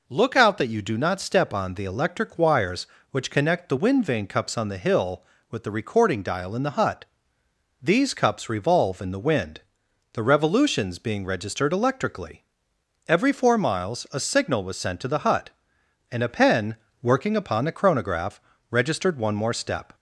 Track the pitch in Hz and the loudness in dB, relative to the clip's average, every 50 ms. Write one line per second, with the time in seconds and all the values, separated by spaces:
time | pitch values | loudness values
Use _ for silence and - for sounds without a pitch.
0 | _ _ 120 151 226 254 - 277 240 208 190 - 151 113 113 107 101 110 110 110 | _ _ 0 0 0 4 6 6 6 6 6 2 -2 0 0 -4 -2 -2 -2 0
1 | 143 170 196 185 - - - 190 160 - 101 101 95 92 92 98 98 95 92 113 | 0 0 -2 -2 -4 0 2 2 2 2 -2 -4 -4 -4 -6 -6 -6 -6 -2 -2
2 | 151 180 - - 220 - - - 165 160 151 127 98 90 90 - - _ - _ | -4 -4 -2 -4 -6 -6 -2 0 2 4 4 2 2 0 -4 -8 -10 _ -18 _
3 | _ _ - 135 - - - 147 143 156 175 170 - - 143 127 180 240 277 269 | _ _ -6 -6 -6 0 0 0 2 2 0 -2 -2 -4 -2 0 2 2 2 2
4 | 214 - 123 110 101 92 - 123 110 - - 120 110 101 98 90 - 180 196 143 | 0 0 -2 -2 -4 -2 -2 -4 -2 -2 -4 -4 -4 -4 -6 -4 0 0 2 2
5 | 95 90 90 - _ _ _ _ _ _ - 110 - 110 101 110 107 - - 233 | 0 -2 -6 -10 _ _ _ _ _ _ -12 -8 -8 -6 -6 -6 -6 0 2 2
6 | 233 202 143 104 90 101 90 92 90 92 107 123 139 147 - 226 208 117 90 - | 2 2 0 -2 -4 -4 -6 -6 -6 -8 -6 -6 -6 -4 0 0 0 0 -2 -6
7 | - _ _ _ _ _ _ _ _ _ _ _ _ _ _ _ 131 143 196 262 | -14 _ _ _ _ _ _ _ _ _ _ _ _ _ _ _ 0 0 2 2
8 | 277 262 - - - 110 104 - - - 113 107 95 165 180 165 123 95 92 - | 2 -2 -2 0 0 0 0 -2 -8 -6 -6 -2 0 2 2 4 2 0 -2 -6
9 | 101 92 95 98 104 151 160 127 87 78 78 - _ _ _ _ _ _ _ _ | -8 -8 -6 -4 -2 0 0 0 -2 -6 -12 -20 _ _ _ _ _ _ _ _
10 | _ _ - - 110 127 143 151 156 156 175 247 302 277 - - 107 92 85 - | _ _ -8 -2 4 4 4 4 4 2 4 4 2 2 2 -2 -2 -4 -6 -6
11 | - 117 107 101 95 90 95 90 - 101 - - 139 147 180 196 233 262 262 - | -4 -4 -4 -4 -2 -4 -4 -4 -4 -8 -4 -2 0 0 0 0 0 -2 -2 -2
12 | - 110 - - 85 78 - - _ _ _ _ _ _ _ _ _ _ _ _ | -6 -6 -6 -8 -14 -14 -14 -20 _ _ _ _ _ _ _ _ _ _ _ _
13 | _ - 156 175 226 277 262 - - 240 233 226 175 123 101 90 90 98 120 - | _ 0 2 2 4 0 0 4 2 4 4 4 2 0 0 0 -2 -4 -6 -8
14 | - - - 135 - - - 190 190 - 139 107 92 92 95 - - 101 90 - | -10 -8 -6 -6 -6 0 0 0 2 2 -2 -2 -2 -4 -8 -4 -4 -4 -4 -4
15 | - 127 151 143 - 226 170 - - - _ _ _ _ _ _ _ _ _ _ | -4 -4 -4 0 0 0 0 0 -2 -10 _ _ _ _ _ _ _ _ _ _
16 | _ _ - 117 120 117 - - 254 277 185 123 104 107 107 _ _ _ _ _ | _ _ -4 -2 -2 -2 2 2 4 4 4 2 0 -4 -6 _ _ _ _ _
17 | - 120 127 - - 208 214 214 - - - 110 131 160 - - - 196 165 120 | 2 4 4 4 4 0 -2 -2 0 0 -2 0 0 -2 -2 2 2 4 4 4
18 | 95 101 87 82 87 104 - _ _ _ _ _ _ _ 117 120 127 156 151 - | 0 -2 -2 -2 -4 -6 -8 _ _ _ _ _ _ _ 0 0 2 2 -2 0
19 | - 190 165 127 107 107 104 104 107 117 117 - - - 95 82 - _ - _ | 0 -2 0 0 -2 0 0 0 -2 -2 -2 -4 -4 -4 -6 -6 -6 _ -20 _